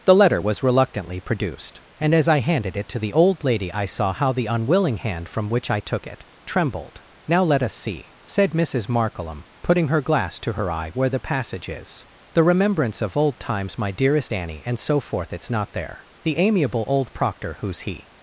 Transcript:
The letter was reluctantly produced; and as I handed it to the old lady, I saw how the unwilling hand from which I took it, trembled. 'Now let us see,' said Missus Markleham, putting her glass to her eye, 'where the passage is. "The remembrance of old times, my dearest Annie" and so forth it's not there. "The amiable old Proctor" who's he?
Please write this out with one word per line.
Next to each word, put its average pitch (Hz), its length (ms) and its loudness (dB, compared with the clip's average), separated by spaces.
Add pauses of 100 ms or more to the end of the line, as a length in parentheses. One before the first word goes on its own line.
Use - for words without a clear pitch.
The 185 100 8
letter 165 260 6
was 104 240 0
reluctantly 107 560 0
produced; - 600 -6 (180)
and 151 160 2
as 156 100 4
I 156 140 4
handed 110 380 -2
it 101 100 -6
to 117 120 -6
the 104 120 -2
old 170 320 4
lady, 104 300 0
I 104 100 -2
saw 98 300 0
how 135 180 0
the 123 140 -2
unwilling 117 500 2
hand 87 320 -6
from 104 220 -4
which 120 200 -2
I 104 120 0
took - 260 -6
it, - 160 -16 (220)
trembled. 107 560 -4 (260)
'Now 175 160 2
let 147 180 4
us 120 120 -2
see,' - 400 -8 (120)
said 196 280 2
Missus 156 340 0
Markleham, 95 560 -2 (180)
putting 175 280 2
her 156 100 2
glass 127 400 0
to 110 140 -4
her 92 180 -2
eye, 80 220 -4
'where 131 160 0
the 131 100 -2
passage - 480 -6
is. - 380 -12 (260)
"The 165 120 4
remembrance 175 580 2
of 104 160 -2
old 147 220 2
times, 98 380 -4
my 101 140 -2
dearest 135 420 2
Annie" 82 360 -4
and 123 120 -2
so 147 200 0
forth 92 340 -4
it's - 160 -8
not 107 240 -2
there. - 340 -8 (140)
"The 156 160 -2
amiable 165 500 2
old 135 280 0
Proctor" 98 460 -4
who's 95 220 -4
he? - 260 -8 (140)